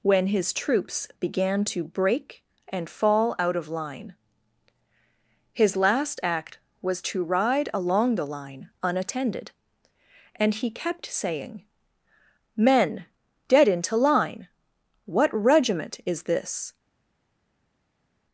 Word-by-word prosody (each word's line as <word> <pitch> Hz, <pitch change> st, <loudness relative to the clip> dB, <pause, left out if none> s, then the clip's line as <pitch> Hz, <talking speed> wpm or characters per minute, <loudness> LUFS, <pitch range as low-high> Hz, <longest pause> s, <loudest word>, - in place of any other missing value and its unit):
When 195 Hz, -3 st, +4 dB
his 195 Hz, -3 st, 0 dB
troops -, -, -1 dB
began 190 Hz, +3 st, 0 dB
to 180 Hz, -4 st, -2 dB
break 190 Hz, -, -2 dB, 0.2 s
and 175 Hz, -3 st, -6 dB
fall 215 Hz, +2 st, +2 dB
out 175 Hz, 0 st, 0 dB
of 165 Hz, -3 st, -4 dB
line, 160 Hz, +5 st, -8 dB, 1.4 s
his 210 Hz, -4 st, +3 dB
last 230 Hz, +10 st, +2 dB
act 165 Hz, -2 st, -3 dB, 0.2 s
was 185 Hz, -1 st, -3 dB
to 185 Hz, -, -2 dB
ride 220 Hz, -, +1 dB
along 205 Hz, +5 st, +1 dB
the 150 Hz, -, -2 dB
line 140 Hz, -2 st, -11 dB
unattended, 185 Hz, +7 st, -3 dB, 0.8 s
and 215 Hz, 0 st, +2 dB
he 235 Hz, +2 st, -3 dB
kept 340 Hz, +9 st, -6 dB
saying: 200 Hz, -, -5 dB, 0.9 s
"Men, 255 Hz, +4 st, +4 dB, 0.4 s
dead 280 Hz, +3 st, +8 dB
into 180 Hz, +2 st, +1 dB
line. 285 Hz, +6 st, +2 dB, 0.6 s
What 305 Hz, -, +2 dB
regiment 230 Hz, -, +3 dB
is 175 Hz, -2 st, -3 dB
this?" 170 Hz, -, -3 dB
195 Hz, 110 wpm, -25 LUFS, 175-230 Hz, 1.4 s, dead